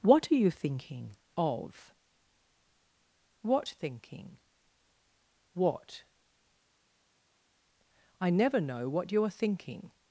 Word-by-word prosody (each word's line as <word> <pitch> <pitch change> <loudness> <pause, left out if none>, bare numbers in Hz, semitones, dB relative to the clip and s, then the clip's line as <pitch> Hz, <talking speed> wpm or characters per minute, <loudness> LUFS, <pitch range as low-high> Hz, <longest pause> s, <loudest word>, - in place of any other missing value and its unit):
What 265 - +7
are - - +8
you 220 -9 +6
thinking 135 -7 -7 0.2
of? - - -3 1.5
What 265 +6 +1
thinking? 125 - -11 1.1
What? - - -1 2.2
I 180 -1 +1
never 240 +8 +4
know 125 -3 -5
what 180 +6 -2
you 215 0 +4
are 215 - 0
thinking." 200 -1 -4
185 Hz, 90 wpm, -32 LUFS, 140-225 Hz, 2.2 s, are